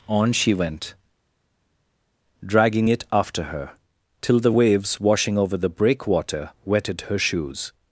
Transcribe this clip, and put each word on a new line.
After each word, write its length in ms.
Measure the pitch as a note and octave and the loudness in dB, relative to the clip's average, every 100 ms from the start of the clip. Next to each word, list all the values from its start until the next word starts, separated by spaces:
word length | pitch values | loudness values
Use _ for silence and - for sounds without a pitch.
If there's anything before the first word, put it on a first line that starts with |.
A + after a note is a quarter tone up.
| - | 0
On 260 | G#2+ A2 | 2 2
she 200 | A#2 A2+ | 2 0
went, 420 | F#2+ D#2+ D#2 - - _ _ _ _ _ _ _ _ _ _ _ _ _ _ | 0 -2 -6 -14 -18 _ _ _ _ _ _ _ _ _ _ _ _ _ _
dragging 460 | F#2+ A2 A2+ A2 A2+ | 0 4 4 2 2
it 160 | A#2 - | 0 0
after 320 | G#2 G2 - | 0 0 -6
her, 280 | D#2 D#2 C#2+ - _ _ _ _ | -8 -10 -12 -16 _ _ _ _
till 180 | - A#2+ | 0 2
the 120 | A#2+ | 4
waves 500 | A2+ A#2 G2+ G2+ - | 4 4 2 0 -2
washing 380 | G#2 G#2 - G2+ | 2 2 0 0
over 200 | G2 F#2+ | 0 0
the 120 | F2+ | -4
breakwater 840 | E2 - C3+ - F2 - D#2 D2+ _ F#2+ | 0 0 0 0 -2 -2 -8 -10 _ -2
wetted 360 | G#2 - F2 | -2 -2 -10
her 160 | - G2+ | -6 -4
shoes. 540 | - F2+ D2 C#2 - _ _ | -2 -4 -6 -10 -14 _ _